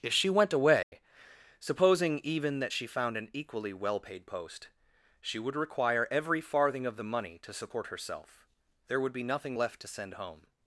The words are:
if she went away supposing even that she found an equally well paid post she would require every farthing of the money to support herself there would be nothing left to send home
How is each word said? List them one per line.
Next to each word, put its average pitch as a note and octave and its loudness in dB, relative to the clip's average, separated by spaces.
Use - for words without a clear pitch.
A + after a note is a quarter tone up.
if A#2+ -2
she - 4
went G3+ 6
away C#3 4
supposing E3+ 4
even D3 -2
that B2 -2
she A#2+ -4
found A#2+ -2
an A2 -6
equally A2+ -6
well G2 -2
paid F#2+ -12
post - -10
she - -8
would B2+ -4
require A#2+ 2
every D#3 0
farthing C#3 2
of A2 -4
the A2+ -6
money G#2+ -4
to G#2 -14
support A2 -6
herself - -10
there C3 0
would C3 -2
be B2+ -6
nothing C3 -2
left A#2 -2
to - -14
send G2 -10
home E2 -14